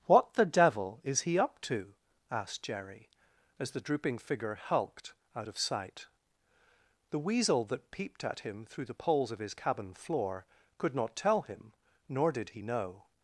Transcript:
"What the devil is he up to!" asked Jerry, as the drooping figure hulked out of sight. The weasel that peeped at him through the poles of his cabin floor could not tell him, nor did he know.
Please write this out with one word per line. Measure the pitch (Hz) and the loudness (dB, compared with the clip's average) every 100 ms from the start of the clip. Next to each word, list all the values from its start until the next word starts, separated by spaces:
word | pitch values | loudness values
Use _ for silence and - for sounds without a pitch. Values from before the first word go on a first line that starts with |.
| - | 10
"What | 208 - | 8 8
the | - 196 | 2 4
devil | 175 170 107 95 110 | 8 6 6 -6 -6
is | - 135 | -2 -2
he | 170 175 | 2 2
up | 269 _ | 0 _
to!" | - 117 98 - _ _ _ | -4 -4 -4 -18 _ _ _
asked | 117 98 - | -6 -6 -10
Jerry, | - 104 95 101 - _ _ _ _ _ | -6 -8 -8 -16 -20 _ _ _ _ _
as | 127 | -8
the | 131 | -6
drooping | 127 147 156 120 | -4 -2 -2 -4
figure | - 127 110 | -6 -6 -4
hulked | 107 - 156 101 - - - _ | -8 0 0 0 -10 -20 -20 _
out | 120 107 | -10 -10
of | - | -6
sight. | - 120 92 - - _ _ _ _ _ _ _ _ _ _ | -4 -4 -6 -14 -20 _ _ _ _ _ _ _ _ _ _
The | 151 | -4
weasel | 160 233 214 139 107 | 0 2 4 2 2
that | 123 _ | -6 _
peeped | - 196 - | -10 -10 -6
at | - - | -6 -6
him | 113 101 | -8 -10
through | 113 - 131 | -12 -10 -10
the | |
poles | - - 151 120 | -4 0 2 0
of | 107 | -4
his | 107 | -8
cabin | - 143 123 95 | -4 -4 -4 -6
floor | 90 - 156 98 95 - _ _ _ | -12 -4 -2 -2 -4 -12 _ _ _
could | 170 | -2
not | 131 113 - | 0 -2 0
tell | 196 214 | 2 2
him, | - 95 - _ _ _ - | 0 -12 -14 _ _ _ -8
nor | 131 160 | 0 0
did | 123 101 | 0 -6
he | 110 | -8
know. | 104 120 95 95 - _ | -4 -4 -4 -10 -20 _